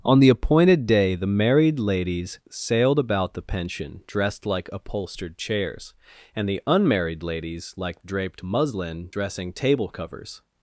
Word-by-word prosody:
On 130 +2 +7
the 135 -1 +10
appointed 155 +3 +5
day 100 -4 +4
the 95 +1 -4
married 130 +10 +4
ladies 90 -5 -2
sailed 125 +5 +2
about 105 -10 0
the - - -7
pension 90 -3 -7
dressed 100 +1 -3
like 95 -3 -2
upholstered 90 -3 -8
chairs, 105 -2 -4 0.4
and 105 -2 -2
the 95 -1 -2
unmarried 90 - +2
ladies 85 +1 -7
like 90 -2 -6
draped 95 +1 -6
muslin 90 - -3
dressing 100 -3 -6
table 140 +4 +1
covers. - - -12
100 Hz, 140 wpm, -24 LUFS, 90-120 Hz, 0.4 s, the